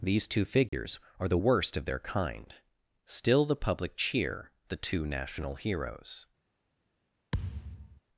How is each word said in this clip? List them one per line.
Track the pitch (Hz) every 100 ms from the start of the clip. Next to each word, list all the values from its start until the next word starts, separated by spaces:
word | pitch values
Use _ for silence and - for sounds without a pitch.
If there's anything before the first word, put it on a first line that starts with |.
These | 92 104 -
two | -
figures | 95 131 127 64 57 - - -
are | 92
the | 87
worst | 107 117 - 85
of |
their | 71 65
kind; | - 104 80 55 57 - _ _ _ _ -
still | - - 135
the | 151 139
public | - 87 90 -
cheer | - 131 73 - - _ _
the | 87
two | - 90 76
national | 69 67 - - 69
heroes. | 113 87 64 55 - - - _ _ _ _ _ _ _ _ _ _ - - - - - - - _